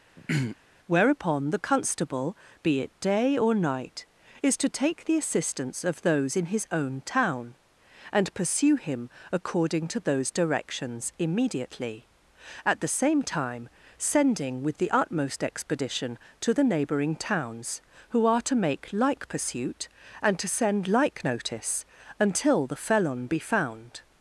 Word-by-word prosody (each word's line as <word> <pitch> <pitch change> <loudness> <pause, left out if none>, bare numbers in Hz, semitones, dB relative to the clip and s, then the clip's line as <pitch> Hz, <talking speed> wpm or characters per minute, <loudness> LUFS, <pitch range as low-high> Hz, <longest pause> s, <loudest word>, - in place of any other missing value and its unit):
Whereupon 170 - +3
the 210 - -1
constable, 170 - 0 0.3
be 150 -5 +3
it - - -8
day 225 +8 +3
or 230 -1 +4
night, 165 - -2 0.4
is 275 -4 +5
to 275 - +2
take 300 +7 -1
the 320 0 +3
assistance 155 - -1
of 180 -2 -2
those 145 -4 +2
in 180 -3 0
his 215 +3 -1
own 135 -5 -2
town, 130 - 0 0.5
and 200 -3 +2
pursue 285 - +4
him 130 - -6 0.2
according 170 -2 0
to 235 - -2
those 135 - 0
directions 140 -7 -2
immediately, 135 - -2 0.6
at - - +3
the 165 - -2
same 285 - +3
time 120 - -4 0.3
sending 175 - +2
with 150 0 -2
the 180 - -1
utmost 140 -6 +1
expedition 130 -4 -3 0.2
to 230 - +2
the 285 - +3
neighbouring 155 - +1
towns, 115 -3 -3 0.3
who 230 -2 +4
are 230 +1 +5
to 260 +3 0
make 165 - 0
like 260 +7 +1
pursuit, - - -4 0.3
and 205 -5 +3
to 200 - -2
send 205 -1 +1
like 240 +9 +2
notice - - -2 0.3
until 210 - +4
the 145 - -7
felon 160 - +1
be 160 +6 -1
found. 120 - -2
170 Hz, 140 wpm, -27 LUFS, 135-230 Hz, 0.6 s, is